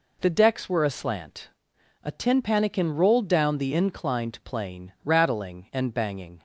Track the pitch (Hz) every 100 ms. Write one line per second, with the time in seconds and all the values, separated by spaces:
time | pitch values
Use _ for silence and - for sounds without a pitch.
0 | _ _ 185 165 220 - - 180 151 -
1 | 135 101 80 - - _ _ _ _ _
2 | - - 247 262 233 214 208 - 170 147
3 | 190 240 185 165 151 147 135 151 190 -
4 | 151 123 117 - - 120 98 90 90 _
5 | - 160 165 110 95 90 92 131 127 113
6 | 107 98 87 87